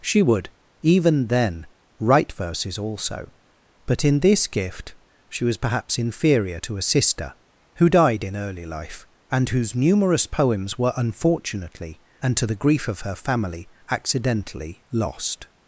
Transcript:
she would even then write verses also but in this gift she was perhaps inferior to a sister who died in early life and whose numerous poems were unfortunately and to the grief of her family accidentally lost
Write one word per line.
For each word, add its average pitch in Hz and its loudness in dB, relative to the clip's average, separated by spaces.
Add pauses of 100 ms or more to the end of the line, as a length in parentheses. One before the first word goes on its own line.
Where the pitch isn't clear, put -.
she - 2
would 110 2 (320)
even 160 4
then 104 0 (320)
write 123 4
verses 92 -4
also 107 -6 (560)
but - 0
in 143 4
this 202 6
gift - -6 (340)
she - -4
was 117 0
perhaps 120 -2
inferior 113 0
to - -8
a 98 -4
sister - 0 (400)
who 170 4
died 139 4
in 98 -8
early 98 -8
life 80 -12 (220)
and 131 0
whose 120 -2
numerous 175 2
poems 104 -2
were 123 0
unfortunately 117 -4 (220)
and 127 0
to 120 0
the 107 -2
grief 143 0
of 104 -6
her 98 -8
family 92 -4 (220)
accidentally 113 -4
lost - -4 (180)